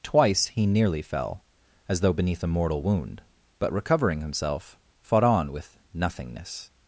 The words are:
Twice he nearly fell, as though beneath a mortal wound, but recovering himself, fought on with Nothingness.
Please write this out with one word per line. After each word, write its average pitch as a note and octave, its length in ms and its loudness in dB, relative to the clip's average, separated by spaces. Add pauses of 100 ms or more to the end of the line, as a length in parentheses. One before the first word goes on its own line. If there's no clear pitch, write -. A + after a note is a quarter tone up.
Twice B2 440 4
he G#2+ 180 0
nearly G2+ 360 4
fell, C2+ 420 -6 (440)
as F2+ 140 -2
though F#2+ 120 4
beneath F2 300 -2
a E2+ 40 -2
mortal E2 360 0
wound, D#2 400 -2 (380)
but - 140 -2
recovering G2 480 0
himself, D2+ 580 -6 (220)
fought A2 240 2
on F2+ 260 2
with D2 260 -12 (160)
Nothingness. E2 800 -8 (160)